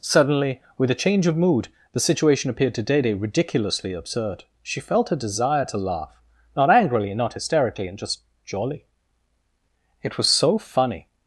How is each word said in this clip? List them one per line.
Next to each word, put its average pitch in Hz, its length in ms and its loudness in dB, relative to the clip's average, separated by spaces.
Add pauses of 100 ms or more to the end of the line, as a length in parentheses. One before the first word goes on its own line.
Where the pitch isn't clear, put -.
Suddenly, 139 600 2 (160)
with 127 140 2
a 123 40 2
change 190 320 2
of 160 100 2
mood, 165 320 2 (240)
the 127 60 -2
situation 147 500 2
appeared 127 260 0
to 120 60 -4
Dede 113 400 0
ridiculously 107 720 -2
absurd. 92 500 -6 (180)
She - 180 -8
felt 226 320 0
a 175 40 2
desire 123 500 -2
to - 120 -8
laugh 90 440 -6 (340)
not 143 140 2
angrily, 123 440 4
not 113 200 -2
hysterically, 113 560 -2
and 104 100 -10
just - 240 -8 (240)
jolly. - 400 -6 (1160)
It - 140 -6
was - 120 -2
so 180 300 4
funny. 123 500 -2 (180)